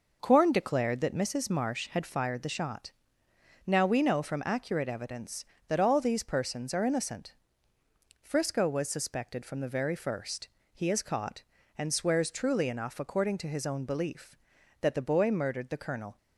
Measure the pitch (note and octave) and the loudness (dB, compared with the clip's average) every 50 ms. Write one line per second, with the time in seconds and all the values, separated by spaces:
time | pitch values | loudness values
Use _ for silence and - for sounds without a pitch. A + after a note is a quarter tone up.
0 | _ _ _ _ - - B3 C#4+ E4+ F4 C4 G#3 - - D3+ C3 A#2+ A#2 A#2+ B2+ | _ _ _ _ 6 8 8 10 10 8 4 2 2 2 0 2 2 2 2 0
1 | D#3+ D3 - D#3 G3 - - C#4+ B3+ - F#3 D3+ B2 A2+ A#2 - - - - F3 | 0 0 0 0 -2 0 -2 -4 -2 0 0 0 0 0 -2 -4 -8 -2 -2 -4
2 | E3 - - C#3+ B2+ B2+ B2 B2 - D3+ - - E3+ C#3 A2 - - - _ _ | -4 -2 -2 -2 -2 0 -2 -4 -6 -6 -4 -4 -4 -6 -6 -10 -14 -18 _ _
3 | _ _ _ _ _ _ _ _ _ _ - _ _ F#3 F#3+ F#3+ F#3+ F#3 A3 C4 | _ _ _ _ _ _ _ _ _ _ -20 _ _ 2 4 4 4 4 4 4
4 | D4+ C#4+ F3 D3 D#3 - D#3 D3 - - G#3+ B3+ - - G3 D#3 C#3 B2+ A#2+ A2+ | 4 4 2 2 0 -2 -4 -4 -2 -2 -4 -4 -2 -2 -2 -2 0 -2 -4 -6
5 | A#2+ - A#2+ A#2+ A2+ - - - - _ _ _ _ _ D#3 D#3+ F#3 A3+ C4+ D4 | -6 -8 -8 -8 -8 -10 -10 -12 -14 _ _ _ _ _ 2 4 4 4 4 4
6 | B3 A#3+ A#3 A3+ - - - C3+ B2+ - - B2 B2 B2+ - F3 G#3+ A#3+ F#3 F3+ | 4 2 0 0 -2 -2 -2 -2 0 -2 -6 -8 -6 -4 -2 0 0 2 0 0
7 | - - A#2+ F#2 - - _ _ _ _ _ _ _ _ _ _ _ _ _ _ | -2 -4 -8 -10 -12 -16 _ _ _ _ _ _ _ _ _ _ _ _ _ _
8 | _ _ - _ _ - - D4+ D#4+ - - A#3 F#3+ D#3+ C#3 C#3 C#3+ - - D3+ | _ _ -20 _ _ 0 0 2 2 2 0 2 2 2 2 0 -2 -2 -4 -6
9 | - - - C3 A#2+ _ - B2 - - C#3 C3+ C#3 B2+ B2+ C3 C3+ D3 E3+ - | -6 -4 -4 -6 -6 _ -8 -10 -8 -6 -6 -6 -6 -2 -2 -2 0 0 -2 -4
10 | - C#3 A2+ G2 - - - - - _ _ _ _ _ _ - E3+ E3+ G3+ G#3+ | -4 -6 -6 -4 -6 -10 -10 -10 -12 _ _ _ _ _ _ -4 0 0 0 0
11 | - - D#3 A2+ G#2 - - - _ _ _ _ _ _ _ - D3+ D#3 - - | -2 -2 -4 -4 -4 -6 -8 -12 _ _ _ _ _ _ _ -6 -4 -2 -4 0
12 | - F3+ E3 E3 E3 - - - - C4+ C#4 G#3+ D#3 B2+ A#2+ A#2+ A2+ A#2+ - - | 2 2 2 2 2 0 -2 -2 0 0 2 2 2 0 -2 -4 -6 -6 -6 -8
13 | C#3+ - - G3 G3 G#3 G3+ F#3 - D#3 D3+ D3 C3 D3+ C#3 C#3 C3+ A#2+ C#3 D3 | -10 -4 -2 -2 0 0 -2 -4 -6 -6 -6 -4 -4 -4 -4 -4 -4 -4 -2 -2
14 | F3 E3 - - - - - _ _ _ _ _ _ _ _ _ - D3+ - C#3+ | -2 -4 -6 -10 -18 -20 -20 _ _ _ _ _ _ _ _ _ 0 0 2 0
15 | B2+ D3+ D3+ E3+ G3+ A3+ A3+ F3 C#3+ C3+ B2 B2+ B2 B2+ D3+ - - - C#3 A#2 | 0 2 4 4 4 4 2 0 0 -2 -2 -4 -6 -6 -8 -8 -6 -6 -6 -6
16 | A2 G2+ - _ _ _ _ | -6 -10 -14 _ _ _ _